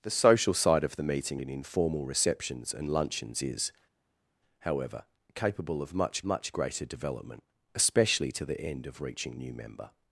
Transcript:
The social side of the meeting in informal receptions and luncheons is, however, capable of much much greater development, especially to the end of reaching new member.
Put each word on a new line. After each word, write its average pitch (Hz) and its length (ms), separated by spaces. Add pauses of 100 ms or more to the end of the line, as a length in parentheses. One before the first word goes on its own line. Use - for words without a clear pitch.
The 107 80
social 113 440
side 80 280
of 73 120
the 76 80
meeting 69 380
in 67 80
informal 73 600
receptions 67 640
and 73 160
luncheons 73 540
is, 60 280 (880)
however, 67 440 (300)
capable 82 480
of 73 120
much - 300
much - 260
greater 71 340
development, 62 600 (280)
especially - 600
to - 120
the 71 140
end 71 260
of 69 160
reaching 64 360
new 64 180
member. 57 380 (220)